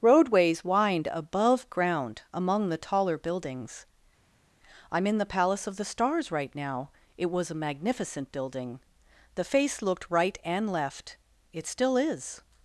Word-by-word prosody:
Roadways 215 - +7
wind 185 -4 +3
above 215 - +2
ground 165 -11 -1
among 185 +3 +1
the 160 - -1
taller 190 -4 0
buildings. 155 -8 -6 1.1
I'm 170 +5 +1
in 215 +1 +2
the 205 - 0
Palace 190 +2 +1
of 200 -2 -6
the 210 - -4
Stars 260 - 0
right 145 -4 -3
now. 140 -2 -6 0.3
It 175 0 -1
was 180 -1 -2
a 155 -1 -5
magnificent 150 - -4
building." 130 -2 -7 0.5
The 180 - -2
face 275 +3 +2
looked 185 -2 -2
right 170 +3 +2
and 190 +4 -1
left. 145 -5 -5 0.3
"It 160 -1 -9
still 255 0 +2
is. 295 +5 -2
180 Hz, 145 wpm, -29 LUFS, 155-210 Hz, 1.1 s, Roadways